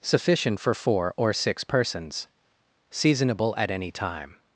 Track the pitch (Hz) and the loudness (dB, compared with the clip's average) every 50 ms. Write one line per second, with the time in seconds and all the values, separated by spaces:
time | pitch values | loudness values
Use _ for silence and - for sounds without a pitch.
0 | - - - 139 - - 175 156 - 123 104 - - 123 110 - - 127 110 92 | 2 2 2 2 4 2 2 2 2 -2 -2 0 0 -2 -2 0 0 0 2 2
1 | 87 90 - - 120 110 101 - - 117 95 - - - - 127 117 - - 87 | 0 -2 0 0 0 0 2 0 -2 -2 -2 -4 -4 0 0 2 2 0 -4 -8
2 | 82 78 - - - _ _ _ _ _ _ _ _ _ _ _ _ _ - - | -10 -8 -10 -12 -12 _ _ _ _ _ _ _ _ _ _ _ _ _ -8 2
3 | - 156 147 123 135 127 113 95 110 113 104 - 110 95 98 95 92 87 - - | 2 2 4 4 2 2 2 2 0 -2 0 0 -2 0 0 -4 -4 -6 -6 -4
4 | 104 90 85 78 73 73 73 _ _ _ _ | -4 -4 -4 -8 -12 -14 -16 _ _ _ _